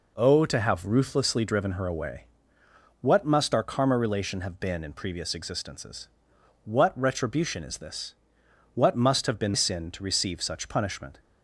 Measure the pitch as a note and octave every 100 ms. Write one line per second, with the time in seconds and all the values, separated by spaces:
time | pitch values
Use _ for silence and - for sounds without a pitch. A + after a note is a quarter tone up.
0 | _ - B2 D3+ D#3+ B2+ G#2+ F2 F#2+ A#2+
1 | C3+ C#3+ B2+ B2+ A2 G#2 G2 F#2 F#2 E2
2 | D2+ B1 - _ _ _ _ - _ _
3 | B2 - D3+ D3 C#3+ A#2 - - C3+ B2
4 | A#2 G2+ F#2+ F#2+ F#2 F2 F#2+ E2+ D#2 C#2+
5 | G2 F2 D#2+ - - F#2 - C#2 - -
6 | - _ _ _ _ _ G#2+ A2+ F3+ B2+
7 | C3 - B2 C#3+ E3+ F2+ C#2+ - D2+ -
8 | - _ _ _ _ _ _ - D3+ A#2+
9 | B2 C3 - G#2+ G#2+ G2+ - F2 E2 -
10 | G2 - G2+ E2 - D#2+ - B2 G2+ -
11 | C2+ - _ _